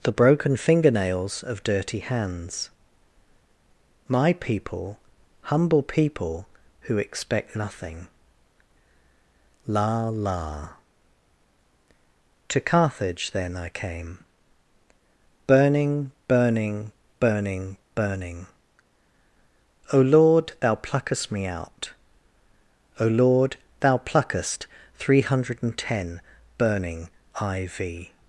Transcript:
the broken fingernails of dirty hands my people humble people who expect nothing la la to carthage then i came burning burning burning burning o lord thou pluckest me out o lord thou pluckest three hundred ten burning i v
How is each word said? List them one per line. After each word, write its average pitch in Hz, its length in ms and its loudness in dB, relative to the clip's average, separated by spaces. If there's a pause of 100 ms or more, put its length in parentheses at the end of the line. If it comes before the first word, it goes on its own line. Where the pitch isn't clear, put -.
the 127 80 0
broken 135 460 4
fingernails 101 840 2
of 120 200 -8
dirty 101 360 -2
hands 92 720 -6 (1400)
my 131 240 2
people 98 720 -6 (400)
humble 160 420 2
people 90 640 -2 (360)
who 107 160 -2
expect - 580 -4
nothing 87 500 -10 (1600)
la 113 420 0
la 87 600 -4 (1800)
to - 140 -2
carthage 127 720 -2
then 90 240 -6
i 85 120 -10
came 85 560 -12 (1200)
burning 143 640 4 (160)
burning 110 640 0 (280)
burning 98 580 -2 (180)
burning 92 520 -4 (1400)
o 139 80 6
lord 160 640 6
thou 110 140 2
pluckest - 560 -6
me 98 160 -4
out - 440 -10 (1080)
o 113 80 2
lord 127 500 4 (220)
thou 131 180 4
pluckest - 720 -2 (320)
three 139 220 4
hundred 127 380 -2 (160)
ten 87 460 -6 (380)
burning 90 500 -2 (300)
i 95 280 -4
v 87 480 -10 (140)